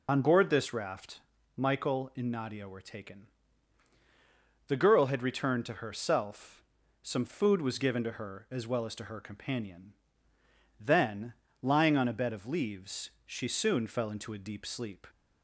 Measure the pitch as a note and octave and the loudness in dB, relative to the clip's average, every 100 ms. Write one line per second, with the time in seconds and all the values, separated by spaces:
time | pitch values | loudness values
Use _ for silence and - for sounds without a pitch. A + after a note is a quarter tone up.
0 | - C#3 C3 F3 F3 D3 - A#2 G2+ F#2+ | 2 2 6 6 6 4 2 -6 -6 -10
1 | - - _ _ _ - C3+ C3+ D3+ C3 | -14 -20 _ _ _ -2 0 0 0 -2
2 | C3 - B2 A#2 A2+ G#2+ G2+ F#2+ - G#2+ | -4 -6 -4 -4 -8 -10 -12 -14 -14 -16
3 | F#2+ G2+ F#2 _ _ _ _ _ _ _ | -16 -20 -20 _ _ _ _ _ _ _
4 | _ _ _ _ _ _ _ C3+ F#3+ A3 | _ _ _ _ _ _ _ 4 6 8
5 | C3 C3+ B2+ - C3+ B2 A2+ A2 A2 G2 | 6 2 -2 -2 0 0 -2 -10 -10 -8
6 | - D3 G#2 - - - _ _ _ _ | 0 0 0 -12 -20 -20 _ _ _ _
7 | - B2+ A#2+ - G#3 G3 C3+ A#2+ C3+ A#2+ | -6 -4 -4 0 2 4 0 0 0 0
8 | A2+ A2 G#2 G2 - C3 A2+ B2 A2+ - | -4 -6 -10 -12 -10 -8 -4 -4 -4 -10
9 | G#2 A2 - G2+ - B2+ G2+ F2 F#2+ _ | -12 -12 -12 -12 -6 -4 -6 -12 -20 _
10 | _ _ _ _ _ _ _ _ A2 E3+ | _ _ _ _ _ _ _ _ 4 4
11 | A#2+ G2+ A#2 - _ _ B2+ D3 D#3+ D3 | 4 -2 -10 -12 _ _ 2 4 6 4
12 | B2 G#2+ B2 A2 G#2 E3+ A#2 G2 G2 - | 2 0 -4 -4 -6 -4 -4 -6 -12 -12
13 | - _ - - B2 - A3 D#3 A2 - | -12 _ -14 -6 -4 0 2 2 0 -2
14 | A2 G#2 - G#2 G2 G#2 - - A2+ F#2 | -4 -6 -8 -10 -8 -10 -8 -8 -8 -10
15 | - _ _ _ | -20 _ _ _